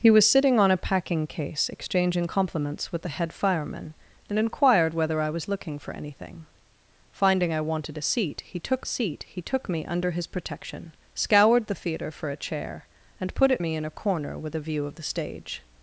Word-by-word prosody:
He 225 - +9
was 215 -1 +9
sitting 270 0 +6
on 195 -2 +7
a 185 - +5
packing 175 -4 -1
case, 150 -1 -2
exchanging 180 -1 0
compliments 165 -4 -2
with 170 - -2
the - - -5
head 165 +2 -3
fireman, 160 -4 -2 0.3
and 210 +1 0
inquired 220 - +4
whether 160 -1 0
I 155 - 0
was 165 +3 -4
looking 180 -7 -4
for - - -9
anything; 150 +2 -11 0.7
finding 185 -4 +3
I 155 - 0
wanted 155 0 -3
a - - -5
seat 175 - 0
he 175 - -8
took 260 +7 -2
seat 205 - -2
he 180 - -8
took 265 +3 -3
me 165 -4 -2
under 175 +1 -1
his 170 0 -3
protection, 170 -2 -8 0.2
scoured 215 +2 +6
the 205 - -2
theatre 165 -4 -4
for 155 -1 -6
a 140 - -4
chair, 145 - -6 0.3
and 185 - -4
put 270 0 +5
it 255 - +1
me 160 -2 -2
in 155 - -4
a 155 - -5
corner 170 -5 -3
with 155 0 -7
a 160 - -2
view 150 -1 -3
of 145 - -8
the 160 - -12
stage. - - -5
170 Hz, 205 wpm, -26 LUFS, 155-195 Hz, 0.7 s, He